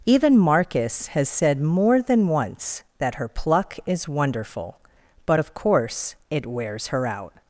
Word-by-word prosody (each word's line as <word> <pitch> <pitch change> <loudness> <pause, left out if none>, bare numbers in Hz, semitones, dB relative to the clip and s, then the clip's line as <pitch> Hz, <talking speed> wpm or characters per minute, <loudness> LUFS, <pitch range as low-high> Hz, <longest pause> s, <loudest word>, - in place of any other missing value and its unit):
Even 275 +3 +6
Marcus 155 - +2
has 140 -3 -1
said 145 -4 +1
more 195 +11 +4
than 240 -7 +3
once 145 - -3 0.2
that - - -2
her 120 - -5
pluck 160 - -1
is 180 -2 -3
wonderful, 140 -8 -4 0.5
but 160 -1 +4
of 155 0 -3
course 195 - 0 0.2
it 150 -4 -3
wears 115 -3 -6
her 130 -2 -2
out." 100 -6 -8
150 Hz, 150 wpm, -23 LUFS, 120-185 Hz, 0.5 s, Even